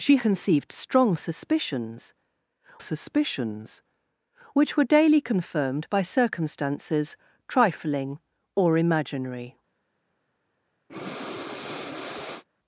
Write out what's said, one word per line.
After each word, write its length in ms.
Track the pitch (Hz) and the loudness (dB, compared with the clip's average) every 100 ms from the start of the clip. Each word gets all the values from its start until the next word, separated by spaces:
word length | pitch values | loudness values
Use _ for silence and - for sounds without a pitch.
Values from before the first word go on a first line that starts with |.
She 160 | - 277 | 4 4
conceived 520 | 220 196 - 151 - | 4 0 2 2 0
strong 440 | - - 262 247 | -14 2 4 4
suspicions 960 | 165 - 160 - 311 - 127 113 113 - _ _ _ _ _ _ - | 2 -2 -8 -2 -2 -2 -4 -6 -10 -16 _ _ _ _ _ _ -16
suspicions 1040 | - 151 - 285 302 - 113 107 110 - _ _ _ _ _ _ - | -8 -8 -2 -2 -2 -2 -4 -6 -12 -16 _ _ _ _ _ _ -2
which 200 | 269 294 | 0 2
were 140 | - 277 | 2 4
daily 320 | 302 320 311 | 6 6 4
confirmed 680 | - 202 - 160 135 139 - | 4 -2 0 -2 0 -2 -2
by 100 | 202 | -2
circumstances 1120 | 180 - 240 - 156 - 143 143 - 151 147 - _ _ - | 0 0 0 0 -4 -2 -4 -4 -2 -2 -2 -8 _ _ -2
trifling 720 | 262 214 - 160 143 135 143 _ _ _ | 2 2 2 -4 -4 -4 -10 _ _ _
or 240 | - 175 160 | 2 4 4
imaginary. 760 | 170 160 139 139 131 123 123 _ _ _ _ _ _ _ _ _ _ _ _ _ _ - - - - - - - - - - - - - - - _ _ | 4 2 0 -6 -6 -8 -12 _ _ _ _ _ _ _ _ _ _ _ _ _ _ -14 -12 -10 -10 -10 -10 -10 -8 -8 -8 -10 -8 -8 -10 -12 _ _